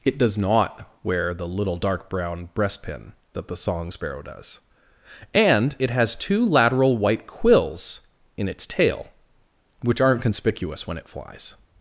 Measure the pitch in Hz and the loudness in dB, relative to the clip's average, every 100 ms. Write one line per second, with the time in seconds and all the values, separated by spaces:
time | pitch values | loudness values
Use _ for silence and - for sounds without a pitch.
0 | 135 135 120 104 95 113 98 - - _ | -2 2 0 2 2 2 2 -4 -20 _
1 | - 90 87 87 87 92 98 87 98 92 | -2 0 -2 -4 -6 -4 -2 -2 -2 -4
2 | - 95 87 85 87 - 101 - - 69 | -4 -6 -4 -6 -8 -2 -2 -2 -8 -12
3 | 53 - _ 90 85 87 - 85 85 - | -14 -20 _ -12 -8 -6 -4 -4 -6 -8
4 | 78 69 - 50 - - _ _ _ _ | -8 -8 -12 -16 -16 -16 _ _ _ _
5 | - - - 196 208 113 127 - 131 123 | -20 -20 -2 2 4 4 2 0 -2 0
6 | 117 - - 202 233 147 117 131 135 117 | 0 -2 -2 0 4 4 4 4 4 4
7 | 101 107 - - 226 208 82 80 - - | 2 0 -6 0 6 6 4 -6 -8 -8
8 | _ _ _ - 98 - - - 143 - | _ _ _ -6 -6 -4 -6 2 2 0
9 | - _ _ _ _ _ _ _ 117 120 | -12 _ _ _ _ _ _ _ -2 2
10 | 131 120 120 - 113 - 85 71 - 82 | 4 4 0 0 -2 -2 -8 -8 -8 -10
11 | - - - - - - _ _ | -10 -16 -14 -12 -12 -12 _ _